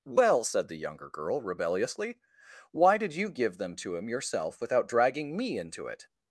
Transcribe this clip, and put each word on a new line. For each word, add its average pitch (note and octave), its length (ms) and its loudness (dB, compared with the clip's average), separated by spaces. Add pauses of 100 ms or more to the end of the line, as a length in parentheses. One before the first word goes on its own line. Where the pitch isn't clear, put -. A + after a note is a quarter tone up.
Well," E3+ 380 4
said F#2+ 240 0
the E2+ 80 -8
younger D2+ 340 -8
girl E2 320 -4
rebelliously," F#2 760 -2 (520)
why F#3 260 6
did G3+ 160 -4
you G3 160 -2
give A2+ 280 -2
them F2+ 200 -6
to F2+ 180 -6
him G2 140 -6
yourself G#2 520 -4
without A#2+ 260 2
dragging C#3 500 2
me A3 200 -2
into E2 300 -8
it?" A1 200 -12 (220)